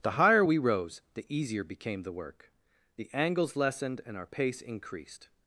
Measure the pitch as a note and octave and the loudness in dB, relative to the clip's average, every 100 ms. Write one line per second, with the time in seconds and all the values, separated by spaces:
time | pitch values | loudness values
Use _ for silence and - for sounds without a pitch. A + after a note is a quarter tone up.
0 | A#2 A2 F#3+ A3 F3+ D#3+ B2 G2+ E2+ - | 0 4 6 8 6 4 4 2 -2 -10
1 | _ - - D3 C3+ G#2+ F#2 G2 A#2 G2 | _ -12 -6 -4 -2 -2 -4 -8 -6 -6
2 | F#2 F2 D2+ - - _ _ _ _ - | -6 -8 -10 -12 -20 _ _ _ _ -14
3 | A2 C#3 D#3+ F3+ E3 C#3+ C#3 - C3+ C3 | -8 -2 0 2 0 0 0 0 -6 -6
4 | - G2+ F2 - C3 B2+ B2 A2 - F2 | -8 -10 -10 -2 -2 -2 -10 -10 -8 -12
5 | D2+ - - _ | -14 -20 -20 _